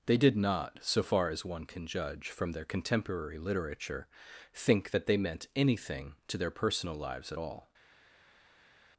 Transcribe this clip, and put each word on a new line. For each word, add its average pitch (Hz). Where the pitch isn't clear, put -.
They 120
did 127
not, 98
so -
far 92
as 80
one 82
can 85
judge 73
from 87
their 87
contemporary 90
literature, 78
think -
that -
they 104
meant 87
anything 78
to -
their 87
personal 107
lives 65
at 73
all. 78